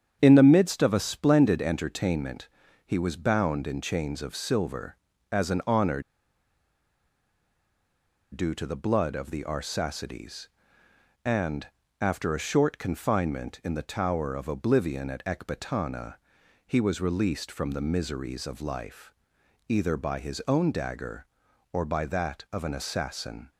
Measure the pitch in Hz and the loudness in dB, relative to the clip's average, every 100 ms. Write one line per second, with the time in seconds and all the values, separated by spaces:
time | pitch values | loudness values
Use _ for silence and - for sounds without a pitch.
0 | _ _ 143 139 135 170 190 - 127 101 | _ _ 10 12 12 10 6 2 2 2
1 | - - 143 151 123 80 76 82 78 - | -2 0 4 6 6 4 0 -2 -4 -2
2 | 95 80 67 62 - _ _ _ _ 95 | -2 0 -4 -8 -16 _ _ _ _ -2
3 | 87 80 85 107 90 73 69 69 - 90 | -2 -2 0 2 2 0 -4 -6 -4 -4
4 | 76 73 71 - - 120 78 65 50 - | -4 -6 -8 -8 -2 -2 -2 -6 -12 -18
5 | _ _ _ 104 87 95 - 113 95 69 | _ _ _ -4 0 -2 0 0 2 -2
6 | - _ _ _ _ _ _ _ _ _ | -8 _ _ _ _ _ _ _ _ _
7 | _ _ _ _ _ _ _ _ _ _ | _ _ _ _ _ _ _ _ _ _
8 | _ _ _ 71 87 78 71 73 104 110 | _ _ _ -2 -2 -2 -6 -4 0 0
9 | 78 65 67 80 - 73 - - 78 - | 0 -4 -8 -8 -6 -6 -4 -4 -4 -6
10 | 71 64 - - - _ _ _ _ _ | -12 -12 -14 -18 -18 _ _ _ _ _
11 | _ _ 123 113 85 73 - _ _ _ | _ _ -2 0 0 -4 -8 _ _ _
12 | 101 90 87 78 - 147 147 - - 82 | -2 0 -2 -2 0 2 2 0 -6 -2
13 | - 104 85 67 62 - 90 76 - - | 0 0 0 -4 -8 -10 -6 -6 -6 -4
14 | 92 85 71 67 69 71 113 131 85 67 | -2 0 -2 -6 -6 -4 2 2 2 -6
15 | 67 65 - 90 - 73 - 120 76 62 | -6 -8 -8 -8 -8 -10 -4 -4 -4 -6
16 | 58 - _ _ _ _ _ 127 104 87 | -12 -16 _ _ _ _ _ 0 2 0
17 | 90 87 104 73 - - 73 69 76 90 | -2 0 0 -2 -8 -6 -6 -2 -2 -2
18 | 76 67 64 64 - 69 73 65 52 - | -2 -6 -8 -8 -10 -8 -8 -8 -10 -18
19 | - _ _ _ _ _ - 110 87 76 | -20 _ _ _ _ _ -2 0 0 -2
20 | 73 69 71 67 - 143 170 92 64 62 | -4 -6 -6 -8 0 2 2 0 -6 -6
21 | 62 57 - _ _ _ _ 90 78 80 | -10 -12 -18 _ _ _ _ -4 -2 -2
22 | 76 92 82 69 - 101 80 71 - - | -2 -2 -4 -8 -10 -8 -6 -6 -6 -6
23 | 69 - 62 57 64 | -6 -8 -12 -12 -16